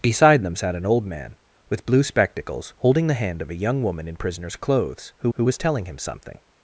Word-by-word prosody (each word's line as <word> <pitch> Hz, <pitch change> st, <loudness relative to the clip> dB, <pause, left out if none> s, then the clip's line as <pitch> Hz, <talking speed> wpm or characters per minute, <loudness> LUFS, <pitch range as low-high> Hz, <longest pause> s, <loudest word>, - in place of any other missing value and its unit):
Beside 140 Hz, +5 st, +7 dB
them 90 Hz, -2 st, -4 dB
sat 90 Hz, -2 st, -2 dB
an 90 Hz, +1 st, -6 dB
old 115 Hz, +1 st, +3 dB
man, 75 Hz, -9 st, -10 dB, 0.3 s
with -, -, -4 dB
blue 130 Hz, +3 st, +5 dB
spectacles, 140 Hz, -, -1 dB
holding 145 Hz, +6 st, +4 dB
the 145 Hz, -6 st, 0 dB
hand 90 Hz, -6 st, -3 dB
of 80 Hz, +1 st, -8 dB
a 85 Hz, +2 st, -9 dB
young 120 Hz, +5 st, 0 dB
woman 85 Hz, -6 st, -3 dB
in 80 Hz, -, -10 dB
prisoner's 85 Hz, 0 st, -6 dB
clothes, 135 Hz, -3 st, -2 dB
who 120 Hz, -, -1 dB
who 120 Hz, -1 st, -1 dB
was 125 Hz, +2 st, +2 dB
telling 145 Hz, -, -1 dB
him 75 Hz, -7 st, -13 dB
something. -, -, -10 dB
110 Hz, 225 wpm, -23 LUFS, 85-130 Hz, 0.3 s, Beside